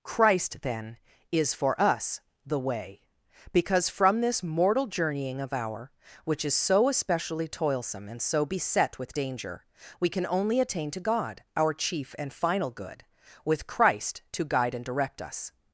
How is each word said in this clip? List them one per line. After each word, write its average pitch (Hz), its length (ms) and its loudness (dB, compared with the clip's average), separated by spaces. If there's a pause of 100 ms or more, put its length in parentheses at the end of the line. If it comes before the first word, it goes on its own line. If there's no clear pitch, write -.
Christ, - 580 2
then, 113 360 -6 (340)
is 156 220 2
for - 260 0
us - 420 2 (240)
the 143 140 -2
way, 110 480 -4 (460)
because 180 360 4
from 202 320 4
this 233 220 0
mortal 190 440 2
journeying 143 520 -2
of 139 140 -4
our, 113 380 -6 (340)
which 156 180 -2
is 143 120 0
so 214 340 4
especially 165 580 -2
toilsome 123 640 -2
and 117 120 -8
so 151 240 2
beset 160 540 0
with - 160 -8
danger, 127 520 -6 (340)
we 175 100 2
can 180 160 -2
only 214 340 2
attain 170 320 -2
to 185 80 -8
God, 180 440 -2 (120)
our 156 180 2
chief - 440 -4
and 139 160 -6
final 175 360 0
good, - 340 -12 (420)
with 156 220 0
Christ - 540 2 (100)
to 170 120 -2
guide 123 300 2
and 123 100 -6
direct 131 380 -2
us. - 300 -10 (220)